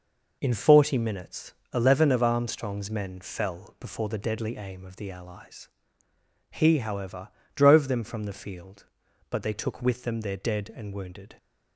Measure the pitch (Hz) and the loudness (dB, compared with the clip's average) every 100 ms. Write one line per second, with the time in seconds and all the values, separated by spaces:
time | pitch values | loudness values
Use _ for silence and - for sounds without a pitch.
0 | _ _ _ _ 131 113 - 151 139 131 | _ _ _ _ -2 2 8 8 8 0
1 | 113 98 90 - - _ _ 127 123 135 | -2 -4 -10 -14 -16 _ _ 2 4 6
2 | 151 123 117 120 120 - 107 101 101 107 | 4 4 2 2 -2 -6 -6 -6 -4 -4
3 | 95 92 - - 101 87 101 _ 107 - | -6 -10 -10 -4 -4 -6 -14 _ -10 -6
4 | 107 107 110 110 110 120 98 92 92 92 | -4 -2 -4 -4 -4 -6 -10 -12 -14 -10
5 | 101 90 90 90 - - - _ _ _ | -10 -10 -12 -16 -18 -20 -20 _ _ _
6 | _ _ _ _ _ - 156 156 110 101 | _ _ _ _ _ 2 2 4 0 -6
7 | 95 92 95 _ _ - 143 151 135 123 | -6 -10 -14 _ _ 6 8 8 6 -2
8 | 110 110 104 - 107 90 87 98 - _ | -2 -6 -6 -8 -10 -10 -12 -20 -20 _
9 | _ _ _ 110 107 107 - - 123 120 | _ _ _ -4 -2 -2 -4 0 -2 0
10 | - 113 107 98 117 107 104 - 104 98 | -4 -2 -4 -4 -2 -2 -4 -10 -8 -6
11 | 92 90 98 - _ _ _ | -8 -12 -16 -20 _ _ _